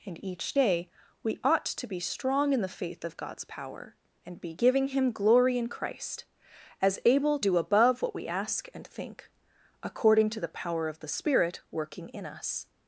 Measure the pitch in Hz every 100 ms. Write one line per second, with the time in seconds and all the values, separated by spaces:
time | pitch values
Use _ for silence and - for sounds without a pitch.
0 | - 170 190 180 - 277 240 170 180 _
1 | _ _ 226 220 269 320 - - 202 180
2 | - - 262 269 294 262 190 - 175 -
3 | 170 - 147 117 - - 135 - 220 _
4 | _ _ - 175 170 165 240 262 269 262
5 | 262 220 208 247 254 247 233 - - -
6 | - - - _ _ - - - 196 190
7 | 233 269 294 294 202 175 160 208 240 240
8 | - 165 - 180 214 - - - - -
9 | 190 214 - _ _ _ _ _ - -
10 | 220 220 214 - 165 - 175 165 160 156
11 | 147 - 302 262 170 - _ 165 151 -
12 | 165 214 170 151 - - - _